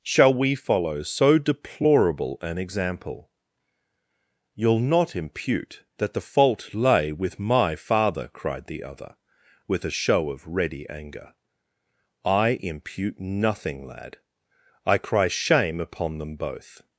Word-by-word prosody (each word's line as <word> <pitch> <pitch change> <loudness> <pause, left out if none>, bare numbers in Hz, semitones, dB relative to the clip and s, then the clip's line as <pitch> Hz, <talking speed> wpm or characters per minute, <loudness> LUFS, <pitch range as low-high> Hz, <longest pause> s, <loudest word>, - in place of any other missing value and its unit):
Shall 130 - +7
we 135 +2 +1
follow 80 - -1
so 140 - +5
deplorable 145 - +1
an 85 0 -6
example?" 90 -1 -6 1.3
"You'll 115 +1 +3
not 165 +6 +2
impute 80 -4 -5
that - - -3
the - - -3
fault 135 -9 +2
lay 105 -10 +3
with 90 +4 -5
my 120 +5 +2
father," 110 -6 0
cried - - -7
the - - -9
other, 70 0 -14 0.5
with - - -2
a - - -3
show 75 - +1
of 70 -2 -11
ready 70 +2 -3
anger. 75 0 -14 0.9
"I 110 +6 +3
impute 95 +4 -7
nothing, 95 -8 -3
lad. 65 - -15 0.7
I - - +5
cry - - +1
shame 85 +2 +2
upon 80 -1 -6
them 75 0 -9
both." - - -9
95 Hz, 125 wpm, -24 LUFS, 75-125 Hz, 1.3 s, Shall